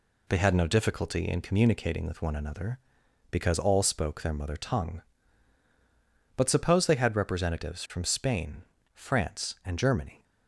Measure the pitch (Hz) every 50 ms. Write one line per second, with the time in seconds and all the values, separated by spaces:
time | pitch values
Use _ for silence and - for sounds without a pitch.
0 | _ _ _ _ _ _ 101 90 90 98 90 90 85 78 - 110 - - - -
1 | - - - 87 87 87 90 87 - - 98 101 117 117 107 - - 85 82 85
2 | 82 80 80 - 85 80 76 73 73 73 73 - 87 107 127 - _ _ _ _
3 | _ _ _ _ _ _ - 87 - 90 82 80 78 101 98 98 98 - - -
4 | 82 78 73 - - 85 78 73 73 73 73 - - - 131 113 82 82 82 82
5 | - _ _ _ _ _ _ _ _ _ _ _ _ _ _ _ _ _ _ _
6 | _ _ _ _ _ _ _ - 131 - - 143 - - 170 185 - - 156 120
7 | 127 117 107 107 95 - 92 87 90 85 82 - - 80 82 - - - - 87
8 | 87 - - - - 135 120 90 78 76 - - - _ _ _ _ _ _ -
9 | - - 139 123 87 - - - - - - _ _ 95 87 85 - 135 131 87
10 | 69 69 - - _ _ _ _ _